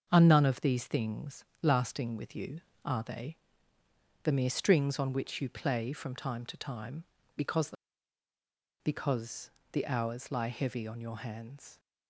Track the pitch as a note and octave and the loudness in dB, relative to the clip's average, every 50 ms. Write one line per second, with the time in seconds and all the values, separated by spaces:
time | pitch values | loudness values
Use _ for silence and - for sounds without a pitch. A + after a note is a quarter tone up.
0 | _ _ F3+ E3+ E3+ E3 D#3+ D3 D3 C3+ B2+ - - C#3+ B2+ A#2+ - - - C3 | _ _ 8 10 10 10 10 8 8 4 2 2 0 0 0 0 -2 -2 -2 -2
1 | A2 A2 G#2+ A#2 B2+ C#3+ - - - _ _ _ - D#3 C3+ B2 B2 - - - | -2 -2 -4 -6 -8 -10 -12 -14 -20 _ _ _ 2 4 4 4 2 -2 -4 -6
2 | B2+ A#2+ A#2 G#2+ A2+ - - - F#2+ - C#3+ E3+ _ _ _ _ _ - C3 A2+ | -4 -4 -4 -6 -8 -10 -8 -8 -8 -6 -8 -12 _ _ _ _ _ -4 -4 -4
3 | A2+ - - A2+ A#2+ D3+ D#3+ _ _ _ _ _ _ _ _ _ _ _ _ _ | -4 -6 -8 -8 -8 -10 -12 _ _ _ _ _ _ _ _ _ _ _ _ _
4 | _ _ _ _ _ D#3 C#3 C3+ B2+ B2+ - - - - F#3 D3+ C#3 C#3+ C#3 - | _ _ _ _ _ 2 2 2 2 0 -2 0 4 4 4 6 4 0 -2 -2
5 | C#3 C3 B2+ C3+ - - - - D3 A#2+ _ - - D3 B2+ A#2 A2+ A#2+ D3 - | -2 -2 -2 -4 -4 -4 -6 -6 -6 -6 _ -4 -2 -2 0 0 -2 -4 -6 -6
6 | - C3 B2+ - - C3+ A#2+ A#2 A#2+ - - - - - B2 A2 A2 A#2 C3+ D#3+ | -8 -10 -10 -6 -6 -6 -6 -6 -8 -10 -12 -10 -10 -8 -8 -8 -8 -8 -10 -10
7 | E3 _ _ _ _ _ _ - C#3+ - - E3 D3+ - - _ _ _ _ _ | -12 _ _ _ _ _ _ -6 -6 -2 0 0 -2 -2 -6 _ _ _ _ _
8 | _ _ _ _ _ _ _ _ _ _ _ _ _ _ _ _ _ D#3 D3 - | _ _ _ _ _ _ _ _ _ _ _ _ _ _ _ _ _ -2 -2 0
9 | - D3 C3 A#2 A2+ A#2 - - - - _ _ _ _ - D3 - - C3+ A#2+ | 0 0 0 0 -2 -8 -12 -14 -14 -16 _ _ _ _ -4 -4 -2 0 -2 -2
10 | A#2 A#2 A#2 B2+ - - C#3 B2 A#2 A#2+ A#2+ - D3 B2 - B2 A2 A2 A2 A#2 | 0 -2 -4 -8 -8 -6 -4 -4 -4 -4 -2 -2 -4 -2 -2 -4 -6 -6 -8 -8
11 | A#2 A#2 A2+ G#2 A#2+ A#2+ G#2+ A2+ A2+ A2+ C#3 C#3+ - - - _ _ _ _ _ | -8 -8 -8 -8 -8 -10 -10 -10 -12 -14 -16 -16 -18 -20 -20 _ _ _ _ _
12 | _ | _